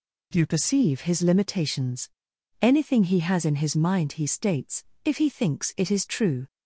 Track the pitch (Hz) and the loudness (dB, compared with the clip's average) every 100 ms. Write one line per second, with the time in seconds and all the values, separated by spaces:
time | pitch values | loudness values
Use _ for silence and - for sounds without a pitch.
0 | _ _ _ 175 156 160 - 277 214 135 | _ _ _ -2 0 0 0 2 2 0
1 | 175 175 175 185 196 196 147 - 127 123 | -2 0 2 2 2 -4 -4 -2 -4 -6
2 | - _ _ _ _ _ 226 285 - 247 | -12 _ _ _ _ _ 2 2 2 2
3 | 180 185 165 185 160 143 151 156 170 190 | 4 2 2 0 0 0 0 0 0 0
4 | 147 - 147 - 214 147 - - - _ | -2 -4 -6 -2 -2 -2 -6 -14 -14 _
5 | - - 302 - 190 131 - - 185 202 | -4 0 -2 0 -2 -2 -6 -4 -2 -2
6 | - - 208 127 131 _ | -2 -2 0 0 -6 _